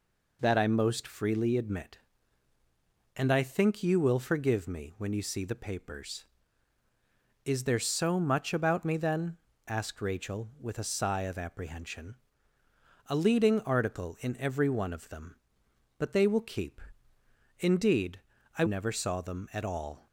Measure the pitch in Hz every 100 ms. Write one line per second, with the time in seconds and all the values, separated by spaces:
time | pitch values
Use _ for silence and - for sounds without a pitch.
0 | _ _ _ _ 120 113 107 110 110 117
1 | - - 104 110 117 120 110 95 - -
2 | _ _ _ _ _ _ _ _ _ _
3 | _ - 131 135 131 - 202 202 180 185
4 | 139 123 127 156 135 110 92 85 73 -
5 | 101 104 101 98 92 117 - 92 - 73
6 | - - _ _ _ _ _ _ _ _
7 | _ _ _ _ - 131 131 117 - -
8 | 165 180 165 135 - 165 160 175 160 160
9 | 160 156 170 170 _ _ - 110 107 -
10 | 101 95 - 101 113 147 123 107 104 -
11 | 98 95 95 90 85 - 85 82 82 -
12 | 82 123 _ _ _ _ _ _ _ _
13 | - 147 185 233 220 220 - 127 110 -
14 | 87 - 127 123 135 135 143 120 92 82
15 | - 80 82 - _ _ _ _ _ _
16 | 143 196 202 214 220 - 76 - - -
17 | _ _ _ _ _ _ 180 180 220 131
18 | 90 90 _ _ _ - 165 98 107 -
19 | 101 90 87 92 101 107 101 87 76 73
20 | _